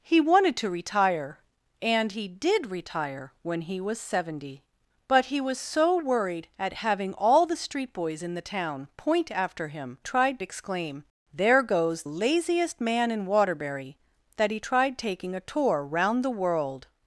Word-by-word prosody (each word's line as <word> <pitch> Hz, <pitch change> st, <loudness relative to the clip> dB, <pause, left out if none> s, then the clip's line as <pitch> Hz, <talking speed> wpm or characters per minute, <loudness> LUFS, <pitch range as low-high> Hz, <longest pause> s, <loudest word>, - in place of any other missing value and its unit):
He 330 Hz, 0 st, +5 dB
wanted 345 Hz, 0 st, +6 dB
to 215 Hz, -, -1 dB
retire. 175 Hz, -4 st, 0 dB, 0.4 s
And 225 Hz, -1 st, +2 dB
he 215 Hz, 0 st, -6 dB
did 280 Hz, -, 0 dB
retire 145 Hz, -6 st, -6 dB
when 170 Hz, 0 st, -3 dB
he 185 Hz, +3 st, -7 dB
was 215 Hz, +4 st, -4 dB
seventy. 150 Hz, -10 st, -5 dB, 0.4 s
But 260 Hz, -1 st, +6 dB
he 280 Hz, +2 st, -2 dB
was 265 Hz, -1 st, -3 dB
so 340 Hz, +4 st, +2 dB
worried 200 Hz, -, -1 dB
at 190 Hz, -1 st, -4 dB
having 200 Hz, -3 st, -1 dB
all 275 Hz, -, +6 dB
the 340 Hz, -1 st, -3 dB
street 275 Hz, -4 st, -5 dB
boys 165 Hz, -4 st, -5 dB
in 175 Hz, 0 st, -6 dB
the 170 Hz, -, -6 dB
town 155 Hz, -8 st, -6 dB
point 325 Hz, +2 st, 0 dB
after 180 Hz, -3 st, -3 dB
him 135 Hz, -4 st, -11 dB
tried 255 Hz, -1 st, +1 dB
exclaim: 170 Hz, -6 st, -7 dB, 0.3 s
"There 235 Hz, -, +6 dB
goes 165 Hz, -8 st, 0 dB
laziest 320 Hz, -, 0 dB
man 235 Hz, 0 st, +1 dB
in 205 Hz, -4 st, -4 dB
Waterbury!" 150 Hz, -9 st, 0 dB, 0.4 s
that 215 Hz, -1 st, +2 dB
he 220 Hz, -, -3 dB
tried 255 Hz, +3 st, +1 dB
taking 185 Hz, -4 st, -5 dB
a -, -, -6 dB
tour 245 Hz, -, 0 dB
round 190 Hz, -, +1 dB
the 265 Hz, -, 0 dB
world. 160 Hz, -, -2 dB
195 Hz, 160 wpm, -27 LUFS, 165-255 Hz, 0.4 s, wanted